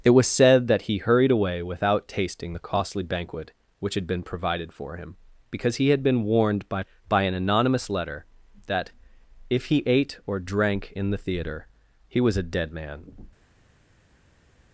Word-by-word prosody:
It 120 - +8
was 125 -1 +7
said 130 -2 +7
that - - +3
he 110 -2 -2
hurried 120 +7 +4
away 100 -8 +1
without 95 +4 -1
tasting 90 -3 -5
the 85 - -9
costly 100 0 -3
banquet 85 -2 -7 0.3
which 100 0 -4
had 100 -4 -4
been 90 0 -3
provided 85 -2 -5
for 85 - -12
him, 85 0 -14 0.3
because 120 -1 -2
he 135 +1 +3
had 140 -2 +3
been 130 -4 +3
warned 105 -2 +1
by 95 -1 -4 0.2
by 100 - +4
an 95 -1 0
anonymous 110 +8 +1
letter, 100 -1 -5 0.4
that, - - -3 0.6
if 125 +1 0
he 150 -2 +2
ate 130 +2 +2
or 100 -1 -3
drank 100 +2 -1
in 100 0 -3
the 100 - -1
theatre, 80 -5 -6 0.4
he 120 - -1
was 115 -5 +3
a 95 - -1
dead 85 -2 -4
man. 80 +4 -14
100 Hz, 170 wpm, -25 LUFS, 90-120 Hz, 0.6 s, It